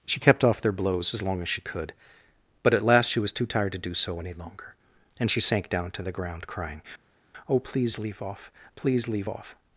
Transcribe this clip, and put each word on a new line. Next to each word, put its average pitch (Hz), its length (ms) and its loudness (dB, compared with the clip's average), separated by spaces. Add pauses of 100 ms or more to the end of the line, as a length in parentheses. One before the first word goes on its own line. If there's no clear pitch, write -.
She - 140 -2
kept - 240 6
off 117 180 4
their 110 100 2
blows 92 420 0
as 104 80 -4
long 95 200 -2
as 87 80 -6
she - 120 -2
could, - 320 -8 (680)
but - 100 6
at 104 120 2
last 120 240 6
she - 100 0
was 104 140 -2
too 123 120 -2
tired 104 280 -2
to 95 40 -8
do 90 160 -6
so 85 260 -2
any 90 140 -8
longer, 85 420 -16 (440)
and 117 100 2
she - 120 2
sank - 280 2
down 87 220 -2
to - 120 -10
the 90 80 -4
ground 87 360 -8
crying, 78 340 -8 (680)
"Oh, 131 100 4
please 123 380 -2
leave 107 240 -8
off! 98 280 -10 (240)
please 127 320 0
leave 107 240 -2
off!" - 300 -10 (180)